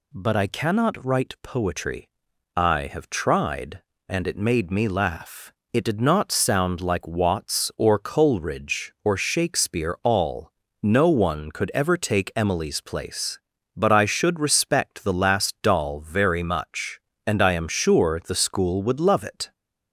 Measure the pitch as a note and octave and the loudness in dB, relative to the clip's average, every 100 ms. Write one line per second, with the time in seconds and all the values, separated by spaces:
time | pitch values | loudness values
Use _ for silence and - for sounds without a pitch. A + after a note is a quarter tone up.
0 | _ G2 F#2+ G#2+ G2+ - D3+ G#3 A3+ - | _ -6 -2 0 -2 -2 -2 0 0 -2
1 | C3 C3 B2+ - - C3 G2 E2 - B1 | -2 -2 -2 -8 -8 -2 -2 -2 -6 -8
2 | _ _ _ _ _ - F2 D#2 C#2+ - | _ _ _ _ _ 0 2 2 -2 -10
3 | - - - F3+ A#2 C2+ C2 F#2+ _ _ | -10 -4 0 0 0 -6 -10 -14 _ _
4 | - F#2+ F2 D#2+ G#2+ B2 E2+ F#2+ A2+ F#2 | -8 -4 -4 -2 0 0 0 -2 0 0
5 | G2 D#2+ - - - _ _ A#2+ A2 G#2 | -2 -4 -14 -18 -20 _ _ -2 -2 0
6 | B2+ F#3 - - - G2+ F2+ F2 F2+ F2 | 2 2 0 0 2 2 0 -2 -2 -2
7 | - E2+ F2 F2 - - - - A2 G#2 | -2 0 2 2 -4 -6 -4 2 4 4
8 | - - D3+ G#2 D#2 C#2 C#2 - - _ | 0 2 4 2 -4 -8 -6 -8 -8 _
9 | G#2 F#2+ - E3+ E3+ - - F2 D#2 - | -2 0 -2 -2 -2 -2 -2 -2 -4 -2
10 | A#2+ A2 D#2 B1 - _ _ _ G#2+ A#2+ | 0 2 0 -4 -14 _ _ _ 2 4
11 | E3+ C#3+ F2+ D2+ D2+ - G2 - D3 F3 | 4 4 2 0 -10 -6 -4 -2 0 -2
12 | - G2+ F#2+ - G#2 F2 D#2 - - D#2 | 0 0 0 -2 0 0 -4 -8 -8 -8
13 | - - - - _ _ _ - G#2+ G#2+ | -8 -8 -8 -8 _ _ _ -2 4 4
14 | G#2 - F3 E3+ D3 - - C#3 - - | 4 2 0 0 0 0 2 0 0 -6
15 | G2+ F2+ F#2+ G2 - - A2 F2 D2 D2 | -2 2 2 2 -2 0 2 2 0 -8
16 | D#2 F2+ G2+ E2+ E2+ F2 - - - - | -4 0 2 0 -2 -4 -4 -10 -10 -12
17 | _ _ - G#2 F#2+ F2 E2 - - F#3+ | _ _ -4 4 4 2 -4 -2 4 4
18 | E2+ E2 - F#2 - G2 F2+ F#2+ G2+ B2+ | 4 0 -4 -4 -2 0 0 0 -2 0
19 | F3+ G3 G2 _ - _ _ _ _ | 2 2 -2 _ -14 _ _ _ _